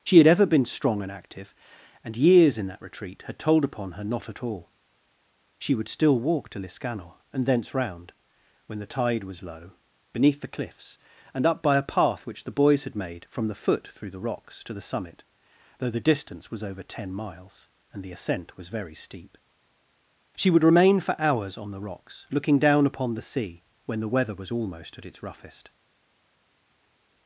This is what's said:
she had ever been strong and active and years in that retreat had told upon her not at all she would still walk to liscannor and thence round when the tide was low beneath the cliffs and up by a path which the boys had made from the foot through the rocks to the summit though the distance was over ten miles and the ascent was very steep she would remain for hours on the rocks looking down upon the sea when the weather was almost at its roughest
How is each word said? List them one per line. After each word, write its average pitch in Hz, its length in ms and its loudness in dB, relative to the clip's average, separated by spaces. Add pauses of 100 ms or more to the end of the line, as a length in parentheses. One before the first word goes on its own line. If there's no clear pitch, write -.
she - 140 8
had 151 100 12
ever 180 180 6
been 143 200 4
strong 110 360 -2
and 98 100 -8
active 98 420 -14 (500)
and 113 140 -10
years 160 400 8
in 101 100 -4
that 95 140 -12
retreat 92 460 -12
had 127 100 -12
told 156 260 2
upon 98 300 -6
her 95 100 -10
not 110 260 -6
at - 140 -10
all 107 260 -8 (880)
she - 160 0
would 110 140 -4
still 151 280 2
walk 135 320 -2
to 113 100 -10
liscannor 95 540 -10 (180)
and 131 140 -2
thence 123 280 0
round 98 400 -4 (520)
when 107 140 -8
the 101 80 -10
tide 120 360 -2
was 92 200 -12
low 85 280 -14 (400)
beneath 143 300 2
the 131 60 -8
cliffs - 500 -12 (360)
and - 120 -2
up 165 160 2
by 139 160 4
a 139 60 2
path 139 420 0
which - 200 -12
the 135 60 -8
boys 143 320 4
had - 120 -12
made 87 340 -8
from 113 180 -4
the 104 80 -4
foot - 340 -2
through - 200 -12
the 92 100 -12
rocks - 440 -8
to - 100 -10
the 101 80 -8
summit 92 420 -8 (540)
though 123 140 -4
the 113 80 -4
distance 123 500 -2
was 107 140 -8
over 95 200 -10
ten 95 300 -10
miles 95 540 -12 (260)
and 98 100 -10
the 92 80 -12
ascent 90 460 -6
was 87 120 -14
very 92 260 -8
steep - 420 -16 (1000)
she - 140 2
would 160 140 6
remain 180 360 6
for - 200 -2
hours 120 380 -2
on 104 140 -10
the 98 100 -10
rocks - 500 -12
looking 143 260 2
down 143 300 6
upon 127 260 -2
the 113 80 -6
sea 92 420 -8 (220)
when 113 140 -4
the 110 100 -4
weather 113 260 0
was 92 160 -12
almost 98 460 -8
at 90 80 -18
its - 160 -16
roughest - 500 -16 (1500)